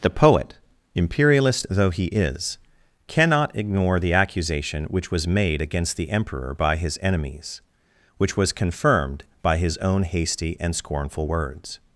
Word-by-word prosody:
The - - +3
poet, - - +5 0.4
Imperialist 130 - +4
though 95 0 +2
he 90 +2 -3
is, 90 -6 -2 0.5
cannot 150 -2 +3
ignore 95 -3 0
the 90 0 0
accusation 80 -6 0
which 95 +2 -4
was 85 -2 -1
made 90 -4 +1
against 85 +2 -2
the 85 - -5
Emperor 75 -12 -3
by 75 +1 +1
his 80 -1 -4
enemies, 80 -5 -4 0.6
which 100 +1 -1
was 95 -2 +2
confirmed 85 -7 +1 0.2
by 80 -1 +2
his 85 -1 -1
own 95 +1 +1
hasty 85 -1 -2
and 85 -1 -3
scornful 75 -2 -5
words. 80 -3 -5
85 Hz, 145 wpm, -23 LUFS, 80-95 Hz, 0.6 s, poet